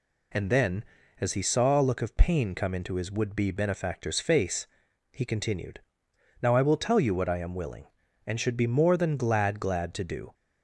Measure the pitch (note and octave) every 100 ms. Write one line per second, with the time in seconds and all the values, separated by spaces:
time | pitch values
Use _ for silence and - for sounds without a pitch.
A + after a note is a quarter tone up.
0 | _ _ _ G#2 F#2+ B2+ G#2+ F#2 - _
1 | _ _ G2 G2 - B2 B2+ C#3+ C3+ A#2+
2 | A#2 - - E3 G#2+ F2 F#2+ F#2 F2+ F#2
3 | F2+ G2+ G#2 G#2 G2+ F2+ G#2 F#2+ F2+ -
4 | F2+ - - D#3+ F2+ - - _ _ _
5 | _ - B2+ A2 A2+ F#2 C#2+ - _ _
6 | _ _ _ _ A#2+ B2 C#3 D3+ - A#3
7 | B2 F2+ F2+ F2 F2 F2+ D#2 A1+ - _
8 | _ _ - A2+ B2 A#2+ A#2 B2+ E3 F3
9 | E3+ C#3 A#2 G#2+ G2+ G#2 F#2+ F2+ F2 -
10 | E2+ D#2 - _ _ _